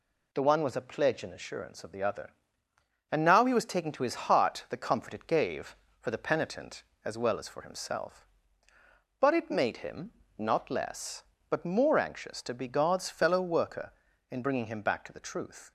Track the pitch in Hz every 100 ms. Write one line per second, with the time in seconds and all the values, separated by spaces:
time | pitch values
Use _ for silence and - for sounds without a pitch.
0 | _ _ _ - 139 151 143 123 - -
1 | 139 110 95 87 - 117 82 - - 98
2 | 101 98 - _ _ _ _ _ _ _
3 | _ 151 160 196 254 240 - 180 160 143
4 | 123 - - 165 92 - - 123 - 127
5 | - 104 - 165 101 73 - - _ _
6 | - 107 - 160 135 - 62 - _ _
7 | - 110 117 87 - - - - - -
8 | - - _ _ _ _ _ _ _ _
9 | _ _ 277 330 330 277 123 - 71 87
10 | 190 _ _ - 110 135 - 123 - -
11 | - - _ _ _ 156 175 190 294 220
12 | 82 69 - - - 123 127 143 160 185
13 | - - 160 185 180 160 107 - - _
14 | _ _ _ 131 131 131 107 110 101 85
15 | - - - 180 131 - -